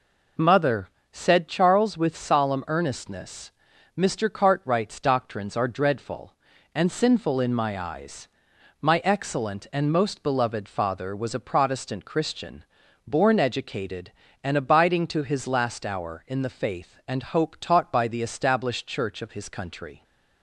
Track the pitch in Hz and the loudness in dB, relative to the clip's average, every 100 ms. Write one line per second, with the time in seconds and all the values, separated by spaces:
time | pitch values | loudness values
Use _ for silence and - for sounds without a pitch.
0 | _ _ _ - 160 190 151 107 95 _ | _ _ _ 0 4 6 4 0 -4 _
1 | _ - - 175 156 - 180 196 214 170 | _ -4 4 4 2 2 6 6 2 0
2 | 165 - - 147 139 135 - 156 165 117 | -2 -2 2 4 4 0 -2 -2 -2 -4
3 | - 95 - - - _ _ _ _ - | -10 -12 -12 -16 -18 _ _ _ _ -2
4 | 185 - 220 - 196 185 131 117 107 - | -2 0 -4 2 2 2 0 0 -2 -2
5 | 139 127 _ 107 101 117 127 113 143 131 | 2 2 _ -8 -4 -2 -2 2 0 0
6 | - 85 - _ _ _ _ 147 175 - | -6 -10 -10 _ _ _ _ 0 0 2
7 | 247 247 165 131 123 120 110 98 87 71 | 4 4 2 0 0 0 -2 -4 -8 -10
8 | 69 - - _ _ _ _ _ 151 165 | -14 -18 -20 _ _ _ _ _ 0 2
9 | 185 202 - 151 110 98 - 143 147 165 | 2 0 -2 -4 -4 -6 -6 -2 0 2
10 | 208 - 147 131 117 110 98 - 101 92 | 0 -2 -2 2 0 0 -6 -2 0 -2
11 | 95 101 113 113 - 156 135 131 - 101 | -6 -6 -6 -6 -2 2 2 -2 -6 -10
12 | - 156 156 - 85 73 - _ _ _ | -4 -4 -4 -8 -14 -16 -20 _ _ _
13 | - 147 208 220 135 135 - 107 95 92 | -4 2 4 4 2 -2 -6 -8 -8 -10
14 | 90 _ _ _ 135 143 131 156 175 175 | -12 _ _ _ -2 -2 4 4 4 2
15 | 170 160 127 139 131 127 120 - 107 95 | -2 -4 -2 -4 0 0 -2 -4 -6 -6
16 | 85 82 _ 131 127 - 120 87 87 _ | -8 -12 _ -4 -4 -4 -6 -6 -12 _
17 | - 131 - 175 160 - - 175 - 123 | -8 -8 -2 -2 -2 -4 2 2 4 0
18 | 120 117 113 - 135 131 127 113 - - | 0 -2 -6 -2 0 0 -2 -6 -8 -6
19 | 113 - 110 104 - - 90 - 80 71 | -6 -6 -12 -10 -12 -10 -10 -10 -14 -16
20 | _ _ _ _ | _ _ _ _